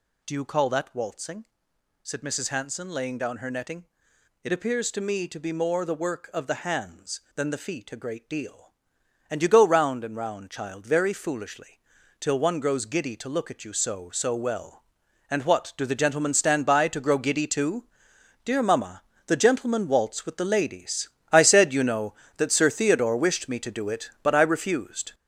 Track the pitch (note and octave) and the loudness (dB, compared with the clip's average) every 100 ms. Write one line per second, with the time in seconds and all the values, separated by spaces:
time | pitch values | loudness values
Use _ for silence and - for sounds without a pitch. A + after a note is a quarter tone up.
0 | _ _ - C#3+ C3+ D3+ C3+ B2+ - B2 | _ _ -8 -6 -2 0 2 0 -2 -6
1 | G#2+ - - G3 A3+ _ _ _ _ _ | -6 -8 -12 -12 -16 _ _ _ _ _
2 | - C#3+ C#3+ - A#2+ C#3 C#3 - F#3 D#3 | -12 -10 -6 -4 -2 -4 -4 -10 -8 -6
3 | B2+ B2+ A#2+ A#2+ B2+ B2+ B2 E3+ F3 _ | -6 -4 -6 -6 -6 -6 -8 -12 -14 _
4 | _ _ _ _ - F3 A3+ A#3+ G#3+ G#3 | _ _ _ _ -4 -4 -2 -2 -2 -4
5 | G3+ G3+ F3+ D#3+ E3 D#3+ E3 F3 E3+ D#3 | -4 -4 -4 -8 -6 -2 -2 -2 -2 -4
6 | F3 E3+ - E3+ C3+ C#3 F3 D#3+ F#2+ E2+ | -4 -6 -8 -8 -4 -6 -2 -4 -6 -16
7 | - - _ - D3 D3 - D#3+ - A#2+ | -14 -14 _ -6 -4 -4 -8 -10 -12 -10
8 | B2 A2+ _ D#3 G#2+ - _ _ _ _ | -10 -10 _ -8 -8 -14 _ _ _ _
9 | _ _ _ D3+ E3 A3+ G3 D#3+ C#3+ B2+ | _ _ _ -2 6 8 8 6 2 -2
10 | A2+ A2 A2+ G#2 G2 - G#2 G2 G#2 D#3+ | -8 -6 -8 -8 -14 -12 -10 -12 0 2
11 | F#3+ G3+ - B2 G2 - - _ _ _ | 2 -4 -8 -8 -10 -14 -20 _ _ _
12 | _ _ D3+ C#3 D#3+ E3+ C#3 C3+ G#2+ D#3 | _ _ -2 2 2 0 -2 -2 -2 -4
13 | C#3+ G#2+ C3 D#3+ - - A2 G2+ B2 G2 | -4 -8 -6 -6 -6 -14 -8 -4 -4 -6
14 | F2+ - C3 A#2+ A#2+ G#2+ E2 - _ _ | -8 -4 -2 -2 -2 -4 -8 -20 _ _
15 | _ _ _ C#3+ C3+ E3 - - C3 C3 | _ _ _ -4 2 2 2 -6 -4 0
16 | D3 C#3+ D3 C#3 D#3+ D3+ C#3+ C#3+ D#3+ D#3 | 0 0 0 0 2 2 4 4 2 0
17 | C3 C#3+ B2 C#3+ D3 - C#3+ A3+ - _ | 0 2 2 -2 -2 -2 -2 -4 -12 _
18 | _ _ _ _ - C4+ G#3+ D#3+ F#2 F#2 | _ _ _ _ -2 0 4 2 2 -14
19 | _ _ - D#3+ A#3+ C4 A#3+ A3+ F3 C3 | _ _ -2 4 4 4 0 -2 2 2
20 | G#2+ - - - F3+ G#3+ C#3 F#2+ - - | 2 -6 -12 -6 0 0 0 -6 -8 -8
21 | - _ _ D#3+ D#3 G3+ F3 C3+ B2+ A2 | -8 _ _ 8 10 8 6 4 0 0
22 | G#2 _ - - D3+ - D#3 - A3 D3+ | -4 _ -20 -4 0 4 2 4 2 4
23 | A2+ A#2+ F3 E3+ - A#2+ A#2+ G#2+ G#2 A2+ | 4 2 0 0 -6 -8 -6 -6 -6 -6
24 | - _ D3 D3 D#3+ D#3+ F#3+ D#3 - - | -10 _ 2 4 4 2 0 -4 -4 -12
25 | - _ | -12 _